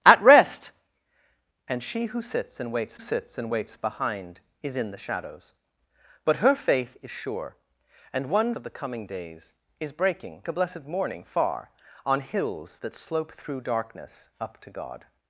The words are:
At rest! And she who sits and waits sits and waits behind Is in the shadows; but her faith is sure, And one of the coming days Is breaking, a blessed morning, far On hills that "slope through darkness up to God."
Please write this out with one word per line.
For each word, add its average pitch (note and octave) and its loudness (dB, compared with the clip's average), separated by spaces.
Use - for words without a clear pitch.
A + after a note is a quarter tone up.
At E3 12
rest! B3+ 8
And B2 -2
she A#3 -4
who A#3 -4
sits - -4
and A#2+ -4
waits A#2 -2
sits - -4
and A#2 -6
waits A2 -2
behind G#2 -4
Is C3 -6
in A2+ -2
the G2 -10
shadows; E2 -10
but D3+ 4
her A#3+ 4
faith C3 0
is B2+ -14
sure, G2 -8
And C3 -4
one A3 2
of A#2 -10
the A#2+ -10
coming A#2+ -8
days F2 -10
Is D3 -6
breaking, A2+ -4
a E3 -4
blessed F3 -4
morning, C#3+ -6
far E2+ -2
On C3+ 2
hills B2 -4
that A2+ -8
"slope D#3+ -6
through C3+ -8
darkness A2+ -6
up - -8
to - -18
God." C2 -10